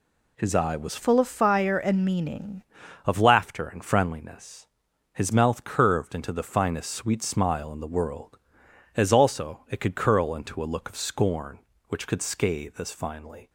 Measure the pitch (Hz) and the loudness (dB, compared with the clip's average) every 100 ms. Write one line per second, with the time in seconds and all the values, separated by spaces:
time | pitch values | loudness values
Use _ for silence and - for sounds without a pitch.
0 | _ _ _ - 104 90 82 78 78 - | _ _ _ -6 0 0 0 -4 -6 -4
1 | - 240 247 - 214 202 196 196 - 190 | 2 2 2 2 2 4 2 0 0 0
2 | 185 185 160 - 208 196 _ - - - | 0 -2 -4 -8 -12 -14 _ -20 -20 -6
3 | - 95 113 117 - - 78 - - 104 | -4 4 6 6 2 -10 -10 -10 2 2
4 | 90 80 78 82 - - _ _ _ _ | 2 -4 -12 -18 -20 -20 _ _ _ _
5 | _ - 98 110 120 117 - - 117 85 | _ -4 0 4 4 0 -4 2 4 4
6 | - 87 80 85 - 101 92 80 - - | -2 -8 -6 -6 -2 0 0 -2 -6 -6
7 | 110 113 - - 92 78 78 76 78 90 | -2 -2 -2 0 0 0 -6 -10 -4 -2
8 | 80 73 - _ _ _ - - _ - | -2 -6 -14 _ _ _ -20 -20 _ 0
9 | 98 117 139 - 78 87 _ - 104 - | 6 6 6 2 -10 -12 _ -4 -4 0
10 | - 104 78 80 78 - 80 80 - - | 2 4 2 -4 -8 -6 -4 -4 -6 -10
11 | - - 101 80 71 - _ _ _ - | -10 0 0 0 -8 -16 _ _ _ -10
12 | - 95 - - 95 78 73 - 85 - | -6 -6 -6 -2 -2 -2 -8 -12 -12 -8
13 | 82 78 78 87 - | -10 -10 -16 -18 -20